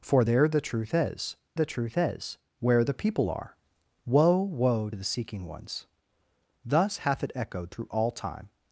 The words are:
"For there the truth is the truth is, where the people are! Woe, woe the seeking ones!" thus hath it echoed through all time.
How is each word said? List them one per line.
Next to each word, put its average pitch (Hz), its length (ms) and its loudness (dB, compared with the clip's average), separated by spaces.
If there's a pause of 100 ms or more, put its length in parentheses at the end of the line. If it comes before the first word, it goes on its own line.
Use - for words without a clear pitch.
"For 131 220 4
there 120 240 4
the 156 140 0
truth 113 320 -4
is 131 420 -2 (180)
the 160 140 0
truth 117 300 -4
is, - 400 -4 (220)
where 120 240 6
the 131 100 0
people 175 360 0
are! - 260 -8 (500)
Woe, 165 360 6
woe 123 540 0
the 95 100 -8
seeking 104 420 -6
ones!" 80 400 -12 (800)
thus 156 340 0
hath - 240 -2
it 135 120 -4
echoed 92 360 -6
through - 200 -8
all 110 200 0
time. 82 380 -10 (220)